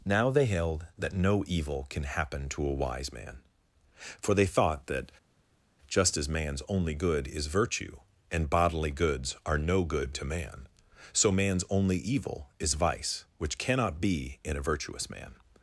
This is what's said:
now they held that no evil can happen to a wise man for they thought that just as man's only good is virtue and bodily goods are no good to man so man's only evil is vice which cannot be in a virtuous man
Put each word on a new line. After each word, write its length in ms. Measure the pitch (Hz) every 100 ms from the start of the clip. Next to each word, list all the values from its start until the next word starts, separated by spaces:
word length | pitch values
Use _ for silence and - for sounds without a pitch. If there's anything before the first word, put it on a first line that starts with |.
now 260 | 98 101 123
they 140 | 139
held 420 | 127 90 82 80 82 -
that 160 | 78
no 300 | 90 92 101
evil 400 | - 85 73 69 69
can 140 | -
happen 460 | 71 - 78 71 69
to 160 | -
a 80 | 71
wise 400 | 69 67 62 67
man 300 | 58 - - _ _ _ _ _
for 400 | - - - -
they 140 | 98 95
thought 400 | - 92 78 -
that 240 | 65 62 - _ _ _ _ _ _ -
just 300 | 98 92 -
as 100 | 71
man's 340 | 80 76 69 -
only 280 | 98 80
good 340 | 76 87 76 67
is 180 | 76 73
virtue 540 | 87 113 - - - _ _ _
and 200 | 85 73
bodily 420 | 87 85 82 78
goods 460 | 71 85 67 67 -
are 120 | - 76
no 280 | 78 92
good 280 | 82 73 67
to 100 | -
man 420 | 69 85 69 - - _ _ - -
so 180 | - 107
man's 320 | 95 98 90 -
only 280 | 98 95 92
evil 520 | - 135 - - - _
is 140 | 87
vice 500 | 78 82 62 - - - _
which 200 | 80 -
cannot 440 | - 131 110 78
be 380 | 101 82 65 67
in 140 | - 71
a 40 |
virtuous 480 | 71 73 - - -
man 260 | - 50 - _ _